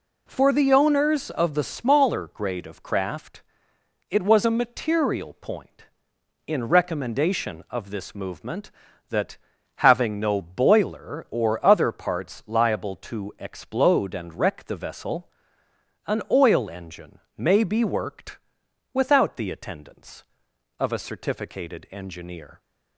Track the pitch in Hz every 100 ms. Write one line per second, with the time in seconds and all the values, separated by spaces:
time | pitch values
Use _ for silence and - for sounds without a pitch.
0 | _ _ _ - 269 277 269 269 302 285
1 | 294 302 - - 170 147 - - 247 294
2 | 262 117 82 - 101 90 85 - - 104
3 | 95 151 - - _ _ _ _ _ _
4 | _ 180 185 214 226 226 240 - - 330
5 | 269 117 78 - - 87 71 _ - _
6 | _ _ _ _ - 151 117 175 175 156
7 | 123 113 165 190 - 82 - 120 101 98
8 | - 101 95 85 117 180 - _ - _
9 | _ 107 101 - _ _ _ - 139 120
10 | 117 104 107 101 85 90 135 214 123 73
11 | 76 151 - 117 113 110 185 202 127 -
12 | - 90 92 - - 113 117 107 104 95
13 | - 113 101 - 101 - - 110 151 165
14 | 98 90 85 82 165 - - 92 82 -
15 | 101 156 - _ _ _ _ _ _ _
16 | - 220 - 269 262 165 101 87 85 -
17 | 78 - _ - 127 208 190 220 220 104
18 | 110 - - - _ _ _ _ _ 262
19 | 262 277 185 - 101 78 - 80 73 -
20 | - - _ _ _ _ _ _ 127 113
21 | - 107 - 131 101 98 85 85 - 98
22 | 95 85 87 87 73 - _ _ _